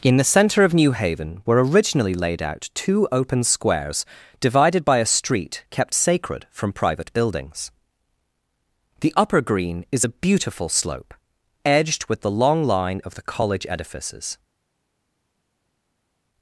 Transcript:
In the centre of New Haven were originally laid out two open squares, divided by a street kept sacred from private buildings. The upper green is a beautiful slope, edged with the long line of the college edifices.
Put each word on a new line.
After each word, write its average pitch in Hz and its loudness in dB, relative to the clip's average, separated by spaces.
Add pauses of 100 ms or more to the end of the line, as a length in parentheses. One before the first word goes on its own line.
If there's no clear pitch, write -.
In 127 6
the 139 4
centre 202 4
of 180 4
New 151 4
Haven 82 -4
were 120 4
originally 131 2
laid 85 -2
out 76 -8
two 202 0
open 131 0
squares, 78 0 (360)
divided 147 2
by 135 4
a 117 2
street - -2
kept - -4
sacred - -2
from 104 -4
private 82 -2
buildings. 85 -4 (1300)
The 151 -2
upper 185 2
green 90 -4
is 131 0
a 120 -2
beautiful 175 -2
slope, - -6 (500)
edged 151 0
with 110 -2
the 104 -2
long 139 2
line 95 0
of - -12
the - -16
college 101 -2
edifices. - -10 (2000)